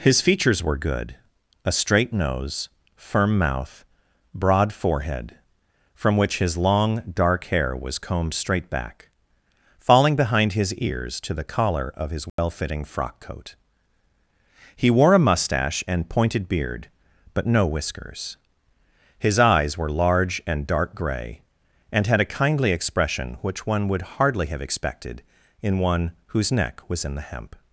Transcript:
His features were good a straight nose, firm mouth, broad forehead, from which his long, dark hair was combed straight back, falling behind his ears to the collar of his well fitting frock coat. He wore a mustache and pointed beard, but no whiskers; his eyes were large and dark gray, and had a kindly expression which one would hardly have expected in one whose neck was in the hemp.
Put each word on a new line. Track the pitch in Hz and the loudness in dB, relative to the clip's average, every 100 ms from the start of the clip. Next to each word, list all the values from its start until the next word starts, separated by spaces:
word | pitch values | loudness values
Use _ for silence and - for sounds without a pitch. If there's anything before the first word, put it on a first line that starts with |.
His | 139 127 | 4 4
features | - 196 131 95 | 2 2 2 0
were | 82 69 | -2 -2
good | 80 62 58 - _ _ _ _ | -2 -4 -6 -14 _ _ _ _
a | - | -4
straight | - - 104 120 | -4 2 2 2
nose, | 107 73 64 67 - - _ _ | -2 -2 -2 -6 -8 -12 _ _
firm | _ - 104 101 104 | _ -4 0 2 2
mouth, | 80 65 65 - _ _ _ _ _ | 0 -2 -8 -16 _ _ _ _ _
broad | 90 95 95 104 | -2 2 4 2
forehead, | - 95 73 73 65 58 - _ _ _ _ _ | 0 -2 -2 -2 -6 -10 -18 _ _ _ _ _
from | _ 110 104 | _ 2 4
which | 101 - | 2 0
his | 90 85 | -2 0
long, | 90 101 107 110 107 | 2 2 0 -2 -6
dark | 87 87 90 - | 0 2 2 0
hair | 90 67 65 | -2 -2 -4
was | 65 - | -8 -10
combed | - 87 82 | -4 -2 -2
straight | - - 92 - | -4 -4 -4 -2
back, | 69 57 - - _ _ _ _ _ _ _ | -8 -8 -16 -20 _ _ _ _ _ _ _
falling | - 127 147 | 4 6 6
behind | 147 123 110 107 | 2 2 2 2
his | 101 95 | 2 -2
ears | - 80 64 62 - | -2 -4 -4 -8 -10
to | - | -6
the | 76 76 | -6 -4
collar | - 110 78 65 | 0 0 0 -4
of | - 76 | -6 -6
his | 82 | -6
well | - - 85 | -6 -4 -4
fitting | - 76 76 | -4 -6 -6
frock | 73 - 62 - | -6 -6 -6 -8
coat. | - - - - _ _ _ _ _ _ _ _ _ _ - - | -16 -14 -16 -20 _ _ _ _ _ _ _ _ _ _ -20 2
He | 123 | 4
wore | 120 151 | 6 8
a | 196 | 8
mustache | 127 87 - 67 69 - | 6 2 0 -2 -2 -4
and | - 87 82 | -2 -2 0
pointed | - 113 110 90 | 0 0 0 -2
beard, | 87 64 58 - _ _ _ - | -2 -2 -8 -14 _ _ _ -6
but | - | -4
no | 104 113 87 | 2 2 2
whiskers; | 76 - - - - - - _ _ _ _ _ _ _ _ | -2 -6 -12 -16 -14 -14 -16 _ _ _ _ _ _ _ _
his | 110 104 | 2 6
eyes | 120 87 73 82 | 6 6 2 -4
were | 78 | -4
large | 76 87 90 92 - - | 2 2 2 0 -4 -4
and | 76 | -4
dark | 71 80 87 | -2 -2 -2
gray, | - 80 64 58 - _ _ _ _ _ | -4 -6 -6 -8 -14 _ _ _ _ _
and | 107 104 | -2 2
had | 110 | 2
a | 104 | 0
kindly | - 139 151 123 | 0 0 2 0
expression | 85 - - 78 - 62 60 | 0 -2 0 0 -2 -8 -6
which | 101 95 - | -6 -6 -4
one | 107 101 | -2 0
would | 95 90 | -2 -4
hardly | - 139 113 76 | -4 -4 -2 -4
have | 76 | -6
expected | 67 - 71 - 64 58 _ _ _ _ | -8 -6 -6 -8 -14 -14 _ _ _ _
in | 107 95 | -2 0
one | 92 85 85 - _ | 2 0 -2 -6 _
whose | 113 104 | -2 0
neck | 127 64 - - | 0 -2 -8 -8
was | 87 | -6
in | 73 | -6
the | 71 - | -8 -10
hemp. | 60 57 - _ | -14 -14 -20 _